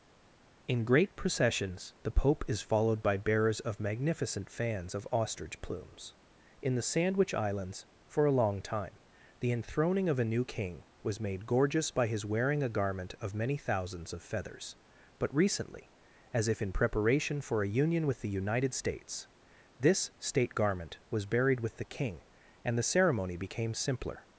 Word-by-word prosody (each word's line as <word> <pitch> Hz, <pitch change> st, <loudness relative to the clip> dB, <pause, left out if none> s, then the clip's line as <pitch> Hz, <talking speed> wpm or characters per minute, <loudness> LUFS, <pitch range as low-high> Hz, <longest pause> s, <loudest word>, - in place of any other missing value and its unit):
In 120 Hz, -3 st, +1 dB
great 140 Hz, -, +5 dB
processions 115 Hz, -, 0 dB
the 110 Hz, -, -5 dB
Pope 145 Hz, +3 st, +4 dB
is 100 Hz, -, -1 dB
followed 110 Hz, 0 st, +2 dB
by 100 Hz, -2 st, +3 dB
bearers 110 Hz, +1 st, +3 dB
of 115 Hz, -3 st, -5 dB
magnificent 110 Hz, -, -2 dB
fans 105 Hz, -6 st, -4 dB
of 100 Hz, -, -6 dB
ostrich 110 Hz, -1 st, -2 dB
plumes. -, -, -10 dB, 0.4 s
In 130 Hz, -, 0 dB
the 120 Hz, -, +1 dB
Sandwich 185 Hz, -, +2 dB
Islands 100 Hz, -3 st, -3 dB, 0.2 s
for 150 Hz, -1 st, +2 dB
a 145 Hz, -, +5 dB
long 105 Hz, -7 st, +2 dB
time -, -, -5 dB, 0.4 s
the 120 Hz, -1 st, +1 dB
enthroning 165 Hz, -, +1 dB
of 145 Hz, -, +2 dB
a 120 Hz, -, +2 dB
new 115 Hz, +3 st, +1 dB
king 105 Hz, -8 st, -6 dB, 0.2 s
was 110 Hz, -1 st, -3 dB
made 100 Hz, -1 st, -5 dB
gorgeous 140 Hz, +6 st, +3 dB
by 125 Hz, -2 st, +2 dB
his 110 Hz, -1 st, -3 dB
wearing 130 Hz, +8 st, +1 dB
a 130 Hz, -, 0 dB
garment 95 Hz, -4 st, -2 dB
of 105 Hz, -3 st, -6 dB
many 120 Hz, +7 st, 0 dB
thousands 90 Hz, -10 st, -4 dB
of 85 Hz, -, -9 dB
feathers; -, -, -7 dB, 0.4 s
but 130 Hz, -, -2 dB
recently, 185 Hz, +6 st, +1 dB, 0.4 s
as 115 Hz, -2 st, +2 dB
if 110 Hz, +1 st, 0 dB
in 100 Hz, -3 st, -2 dB
preparation 120 Hz, +8 st, +2 dB
for 110 Hz, -5 st, 0 dB
a 100 Hz, 0 st, -2 dB
union 155 Hz, +5 st, +3 dB
with 135 Hz, -5 st, 0 dB
the 110 Hz, -, -4 dB
United 105 Hz, +7 st, 0 dB
States, -, -, -4 dB, 0.5 s
this -, -, +4 dB
state 120 Hz, -, +1 dB
garment 95 Hz, -7 st, -1 dB
was 105 Hz, -3 st, -2 dB
buried 125 Hz, +4 st, +3 dB
with 115 Hz, -2 st, -5 dB
the -, -, -5 dB
king -, -, -5 dB, 0.4 s
and 120 Hz, -1 st, +1 dB
the 120 Hz, -, +3 dB
ceremony 145 Hz, -, +3 dB
became 115 Hz, +5 st, -4 dB
simpler. 125 Hz, +2 st, -3 dB
115 Hz, 165 wpm, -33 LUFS, 100-135 Hz, 0.5 s, great